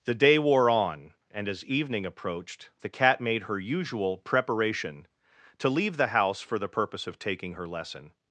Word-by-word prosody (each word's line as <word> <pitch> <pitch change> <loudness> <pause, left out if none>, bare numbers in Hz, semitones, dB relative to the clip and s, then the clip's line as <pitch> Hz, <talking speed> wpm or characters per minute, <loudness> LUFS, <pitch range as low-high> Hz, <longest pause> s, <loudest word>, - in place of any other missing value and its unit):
The 120 - -1
day 145 +5 +8
wore 135 -5 +5
on, 80 -9 0 0.2
and 105 -1 -6
as 95 -2 -7
evening 135 -8 -2
approached, 90 -1 -9
the - - -7
cat 130 0 +4
made 115 -3 -1
her 100 +1 -4
usual 105 - -3
preparation 110 - -1 0.5
to 135 - +2
leave 170 +6 0
the - - +3
house 100 0 +2
for - - -4
the - - -5
purpose - - -3
of - - -10
taking 90 -1 -6
her 90 -1 -9
lesson. 80 -3 -10
110 Hz, 180 wpm, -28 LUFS, 95-130 Hz, 0.5 s, day